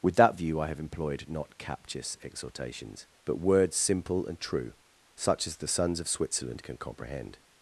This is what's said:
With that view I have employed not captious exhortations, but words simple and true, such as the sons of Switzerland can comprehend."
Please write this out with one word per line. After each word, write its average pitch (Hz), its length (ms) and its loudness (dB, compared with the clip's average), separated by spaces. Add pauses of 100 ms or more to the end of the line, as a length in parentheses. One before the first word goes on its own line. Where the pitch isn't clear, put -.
With 87 140 2
that 117 200 8
view 80 240 0
I 76 80 0
have 76 120 -4
employed 76 480 -4
not 76 320 -6
captious - 640 -8
exhortations, 58 840 -10 (200)
but 53 100 0
words 95 400 6
simple 92 500 0
and 82 140 -8
true, 60 340 -4 (420)
such - 320 2
as 80 80 -8
the 76 120 -6
sons 87 320 2
of 82 80 -6
Switzerland - 540 -2
can 65 140 -10
comprehend." 55 640 -10 (220)